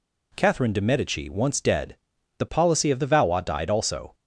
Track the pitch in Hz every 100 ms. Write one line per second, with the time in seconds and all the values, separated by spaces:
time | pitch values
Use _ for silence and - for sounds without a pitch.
0 | _ _ _ - 196 - 123 101 104 139
1 | 92 - 71 80 135 - - 85 65 -
2 | _ _ _ _ 113 - 175 156 156 127
3 | 143 151 98 90 90 76 85 107 - 67
4 | 64 _